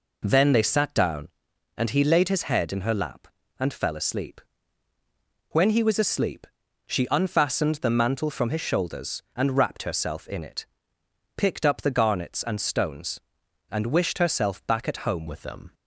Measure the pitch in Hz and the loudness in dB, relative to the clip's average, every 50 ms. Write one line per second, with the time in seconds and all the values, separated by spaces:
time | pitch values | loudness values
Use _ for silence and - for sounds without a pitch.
0 | _ _ _ _ - 98 127 135 143 143 135 113 107 - - 147 147 - _ - | _ _ _ _ 0 4 4 6 6 6 6 4 4 4 2 0 0 2 _ 2
1 | 95 87 78 73 73 - _ _ _ _ _ _ _ _ _ - 113 110 113 139 | 2 2 0 -4 -8 -12 _ _ _ _ _ _ _ _ _ -4 -4 0 2 2
2 | 143 147 160 175 185 180 196 175 - - 131 101 85 80 95 98 90 113 110 101 | 4 4 4 4 4 2 0 -4 0 0 0 0 0 0 -4 -2 0 0 0 0
3 | 90 69 - - - - _ _ _ _ _ _ 131 143 - - - 85 78 78 | -2 -4 -6 -16 -20 -20 _ _ _ _ _ _ -4 -4 -2 -2 -2 -2 -2 -2
4 | - - - 107 85 - - - _ _ _ _ _ _ _ _ _ _ _ _ | -6 -4 -4 -4 -6 -6 -12 -20 _ _ _ _ _ _ _ _ _ _ _ _
5 | _ _ _ _ _ _ _ _ _ _ - 156 180 220 208 233 226 220 208 - | _ _ _ _ _ _ _ _ _ _ 2 2 4 4 4 4 2 2 2 2
6 | 208 - - - 123 85 69 - - _ _ _ _ _ _ _ _ - - - | 0 -2 0 0 0 -2 -2 -8 -16 _ _ _ _ _ _ _ _ -6 -2 -2
7 | 127 - 139 160 190 180 - 170 147 135 - - 151 151 156 - - 117 117 120 | 0 2 2 0 0 2 2 2 2 2 0 0 0 0 0 0 0 2 2 2
8 | 117 120 135 - 156 151 - - 127 113 143 160 - - - 104 90 87 - 69 | 2 2 0 -2 -2 -4 -2 -2 -2 -2 -2 -4 -2 0 0 0 0 -2 -6 -10
9 | 67 - - - _ _ _ 123 131 139 131 135 123 - - - - 90 85 - | -8 -10 -10 -12 _ _ _ -2 0 2 4 4 2 2 0 -8 -6 -4 -4 -2
10 | - 80 76 82 - - 101 90 78 - - - - _ _ _ _ _ _ _ | -2 -2 -4 -4 -6 -6 -6 -6 -6 -8 -10 -14 -14 _ _ _ _ _ _ _
11 | _ _ _ _ _ _ _ - - 196 - - - 147 143 - - 147 123 - | _ _ _ _ _ _ _ 0 0 0 0 2 0 0 0 2 -2 0 2 2
12 | 113 110 104 90 85 - - - - 117 107 104 - - - 120 101 82 69 73 | 2 2 2 0 -2 -6 -8 -8 -4 -4 -4 -4 -4 -2 0 0 0 0 -4 -8
13 | 85 - - - _ _ _ _ _ _ _ _ _ _ - 107 107 117 135 170 | -10 -10 -10 -10 _ _ _ _ _ _ _ _ _ _ -4 -4 -2 0 0 0
14 | 175 - - - 175 165 - - 110 101 95 - _ - 113 113 - - - - | 0 0 0 0 0 0 0 0 0 -2 -2 -4 _ -2 -2 -2 -2 -6 -6 -4
15 | - - 98 82 80 80 76 - - - 52 50 - 87 _ _ _ | -2 -2 -2 -2 -4 -8 -10 -10 -10 -12 -12 -10 -14 -18 _ _ _